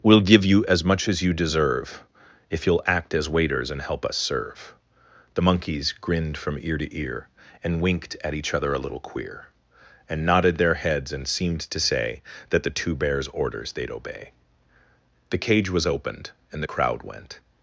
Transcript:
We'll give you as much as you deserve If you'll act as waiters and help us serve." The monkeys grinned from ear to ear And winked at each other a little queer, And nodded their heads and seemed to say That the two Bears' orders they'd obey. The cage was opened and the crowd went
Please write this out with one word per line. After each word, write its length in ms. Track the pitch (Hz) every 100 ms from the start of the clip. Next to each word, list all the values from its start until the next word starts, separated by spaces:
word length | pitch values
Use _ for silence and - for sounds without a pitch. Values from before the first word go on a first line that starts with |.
We'll 180 | 107 110
give 220 | 95 110
you 220 | 95 98
as 180 | 113 90
much 240 | 85 95 -
as 140 | 87
you 100 | 90
deserve 720 | 82 80 80 73 62 67 - - _ - _ _
If 160 | 82
you'll 160 | - 85 -
act 260 | 90 -
as 160 | 82 76
waiters 400 | 80 78 65 62
and 140 | 71
help 200 | 69 71
us 140 | - -
serve." 560 | - 67 - - - - _ _ _ - _
The 80 | -
monkeys 480 | 87 90 - 76 69
grinned 460 | - - 85 80 76
from 200 | - 71
ear 200 | 80 80
to 180 | 76 82
ear 300 | 67 60 - _ - -
And 180 | 85 82
winked 340 | 90 87 - -
at 100 | 78
each 200 | 76 73
other 180 | 73 71
a 60 | 69
little 200 | 67 64
queer, 500 | - 60 50 - - _ _ _ - - -
And 160 | 80
nodded 320 | 82 90 90 82
their 160 | 85
heads 400 | 78 82 73 67
and 140 | 71 65
seemed 340 | - 90 82
to 180 | - 80
say 440 | - 65 58 - - - -
That 140 | 87
the 80 | 71
two 240 | 73 -
Bears' 320 | 73 73 69 69
orders 460 | - 67 52 -
they'd 180 | - 62
obey. 400 | 58 - - - _ _ _ _ _ _ _ _ _ _
The 80 | 113
cage 320 | 117 107 95
was 160 | 90
opened 460 | 80 69 60 - - _ _
and 120 | 78
the 100 | -
crowd 320 | - 62 57
went 380 | 50 50 - - _ _